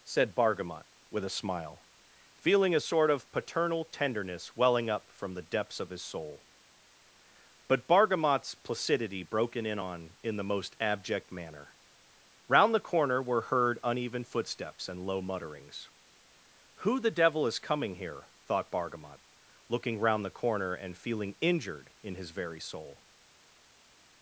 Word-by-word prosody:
said -, -, +1 dB
Bargamot -, -, +1 dB, 0.3 s
with -, -, -3 dB
a -, -, -4 dB
smile, -, -, -5 dB, 0.5 s
feeling 195 Hz, -3 st, +5 dB
a 155 Hz, -, +6 dB
sort 155 Hz, 0 st, +4 dB
of 140 Hz, -5 st, -1 dB
paternal 165 Hz, -1 st, 0 dB
tenderness 110 Hz, -, -4 dB
welling 120 Hz, -2 st, +4 dB
up 105 Hz, -, -3 dB
from 95 Hz, -2 st, -8 dB
the 90 Hz, -1 st, -8 dB
depths -, -, -3 dB
of -, -, -6 dB
his 90 Hz, -1 st, -9 dB
soul. 75 Hz, -4 st, -9 dB, 1.2 s
But 130 Hz, -1 st, +2 dB
Bargamot's 175 Hz, -7 st, +5 dB
placidity 100 Hz, -5 st, -1 dB
broken 115 Hz, +4 st, -1 dB
in 105 Hz, -2 st, -2 dB
on 90 Hz, -3 st, -8 dB
in 110 Hz, -2 st, -2 dB
the 100 Hz, -, -3 dB
most 100 Hz, -2 st, -3 dB
abject 105 Hz, -4 st, -1 dB
manner. 80 Hz, -5 st, -12 dB, 0.7 s
Round 225 Hz, -, +8 dB
the 220 Hz, -, +4 dB
corner 145 Hz, -9 st, +2 dB
were 125 Hz, -3 st, 0 dB
heard 120 Hz, -2 st, +3 dB
uneven 125 Hz, 0 st, -1 dB
footsteps 120 Hz, -, -5 dB
and 90 Hz, 0 st, -9 dB
low 95 Hz, 0 st, -2 dB
mutterings. 80 Hz, -7 st, -8 dB, 0.9 s
"Who 230 Hz, +7 st, +2 dB
the 230 Hz, -3 st, +2 dB
devil 165 Hz, -5 st, +4 dB
is 115 Hz, -, -1 dB
coming 145 Hz, -11 st, -2 dB
here?" -, -, -10 dB, 0.2 s
thought -, -, -1 dB
Bargamot, -, -, -6 dB, 0.5 s
looking 120 Hz, -2 st, -2 dB
round 110 Hz, -2 st, +3 dB
the 95 Hz, -, -5 dB
corner 100 Hz, -6 st, -1 dB
and 90 Hz, -2 st, -10 dB
feeling 105 Hz, -2 st, -4 dB
injured 160 Hz, -, 0 dB
in 100 Hz, -3 st, -8 dB
his 90 Hz, -3 st, -10 dB
very 80 Hz, -1 st, -7 dB
soul. -, -, -11 dB
115 Hz, 145 wpm, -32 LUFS, 95-145 Hz, 1.2 s, Round